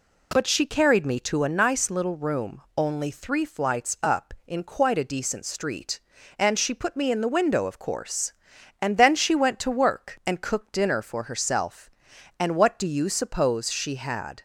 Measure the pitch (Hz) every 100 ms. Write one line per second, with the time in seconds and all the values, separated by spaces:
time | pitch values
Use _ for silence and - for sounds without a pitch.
0 | _ _ _ 262 254 - 294 - 302 220
1 | 139 127 - 151 143 170 233 262 - 180
2 | 180 165 147 143 104 135 _ - 151 151
3 | 147 - - 294 311 - 135 123 - -
4 | 160 101 _ - - 170 175 - 262 196
5 | 131 135 127 107 - - 156 95 - -
6 | _ - - - 208 214 - - 349 277
7 | 277 220 226 311 359 165 95 - - 71
8 | - - - _ _ - - _ 196 202
9 | 254 311 - 311 269 - 254 240 247 -
10 | - - - 180 - 214 _ - 196 120
11 | - 117 113 120 - 120 87 - - _
12 | _ - - _ 175 165 226 - 180 143
13 | 170 - 247 - 135 113 - - 147 135
14 | 131 117 80 -